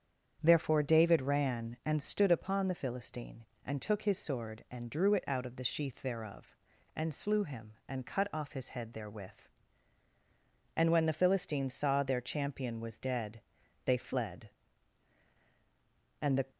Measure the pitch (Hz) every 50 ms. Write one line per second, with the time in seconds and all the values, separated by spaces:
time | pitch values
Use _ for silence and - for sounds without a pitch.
0 | _ _ _ _ _ _ _ - 151 160 170 160 - - 156 151 147 135 160 160
1 | 170 165 170 151 131 135 143 147 143 135 123 117 113 117 120 _ _ 151 156 151
2 | - - - - 208 180 175 - - - 196 196 190 190 175 - - 123 123 127
3 | - - - 120 120 120 117 117 117 _ _ _ _ - 143 135 - - 208 208
4 | - 208 190 - - - 139 120 117 110 110 107 - _ 127 120 120 117 - 151
5 | 185 202 208 196 - - 139 127 123 123 131 131 127 - - - 147 139 - -
6 | - 131 120 113 110 104 95 117 - - - _ _ _ _ _ _ _ _ -
7 | 160 165 151 - - 208 208 214 202 151 139 113 110 107 107 _ _ - 139 131
8 | 123 - - 196 202 - - 156 147 - - 135 127 - - 127 117 110 120 110
9 | 107 107 107 107 95 95 - - - - _ _ _ _ _ _ _ _ _ _
10 | _ _ _ _ _ _ _ _ _ _ _ _ _ _ _ - 165 165 170 165
11 | 160 160 151 - 185 180 190 185 - - 151 139 135 135 - - - 143 139 143
12 | 139 135 131 123 123 - - 151 143 143 143 - 131 120 113 113 113 113 110 -
13 | - 131 127 120 110 104 113 110 _ _ _ _ _ _ _ _ _ - 127 123
14 | - - - 131 113 95 87 - - - _ _ _ _ _ _ _ _ _ _
15 | _ _ _ _ _ _ _ _ _ _ _ _ _ _ _ _ _ _ _ _
16 | _ _ _ _ - 143 135 131 135 - _